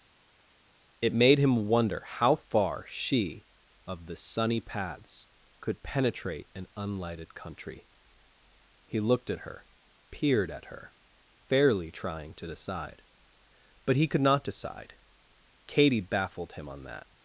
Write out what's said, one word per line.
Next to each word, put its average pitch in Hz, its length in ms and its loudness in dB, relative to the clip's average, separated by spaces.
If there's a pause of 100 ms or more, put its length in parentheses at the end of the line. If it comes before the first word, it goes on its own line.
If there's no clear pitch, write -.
(1000)
It 117 120 2
made 127 240 8
him 123 300 4
wonder 113 380 2
how 131 300 2
far 95 520 0
she - 580 -2 (400)
of 87 200 -8
the 82 100 -8
sunny 113 440 -2
paths - 680 -10 (320)
could - 240 -6
penetrate 104 720 -2
an 95 200 -8
unlighted 90 580 -6
country. - 520 -14 (1000)
He 110 140 -2
looked 117 300 2
at 95 100 -4
her - 260 -14 (500)
peered 117 340 2
at 73 160 -12
her, - 280 -16 (560)
fairly 120 420 4
trying 80 440 -8
to 85 120 -12
decide. 82 540 -8 (840)
But 131 140 2
he 156 100 4
could 147 140 0
not 139 240 4
decide. - 480 -8 (760)
Katie 139 320 4
baffled 92 540 -4
him 73 160 -10
on 69 140 -12
that. 55 240 -14 (180)